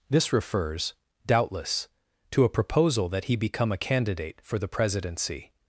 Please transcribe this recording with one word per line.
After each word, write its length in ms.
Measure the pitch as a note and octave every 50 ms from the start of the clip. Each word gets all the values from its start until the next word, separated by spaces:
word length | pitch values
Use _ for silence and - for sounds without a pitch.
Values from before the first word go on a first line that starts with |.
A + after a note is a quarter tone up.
| _ _
This 240 | B2+ D#3+ - - -
refers, 600 | A2+ - - - G2+ E2 D#2 D#2 E2 - - - _ _ _ _ _ _
doubtless, 640 | - A#2 A#2 A#2 - F#2+ E2+ D2+ - - - - _ _ _ _ _ _ _ _ _
to 120 | - C#3 B2+
a 60 | A2+
proposal 600 | - - G#2+ - - D3+ E3 E3+ C3 A2 F#2 F2
that 160 | F#2+ F#2+ -
he 100 | - A#2+
become 360 | G#2+ A2 G#2 - - A#2+ A2+
a 60 | G2
candidate 640 | - - - C3+ C3 A#2+ G#2 F#2+ E2+ D#2+ D#2+ - -
for 160 | _ - -
the 100 | G#2 G2+
Presidency. 840 | F#2 - - A2+ G#2 F#2 G2 F2 F2+ E2+ - - - D2 C#2 - _ _ _ _